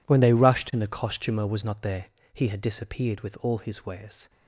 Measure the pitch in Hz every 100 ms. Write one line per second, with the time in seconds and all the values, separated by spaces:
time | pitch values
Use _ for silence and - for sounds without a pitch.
0 | - 139 123 117 131 123 - 117 107 -
1 | 110 - - 107 101 107 113 104 101 95
2 | - _ _ - 120 98 110 - - -
3 | 123 104 101 - 120 113 - 104 - 92
4 | 104 - - _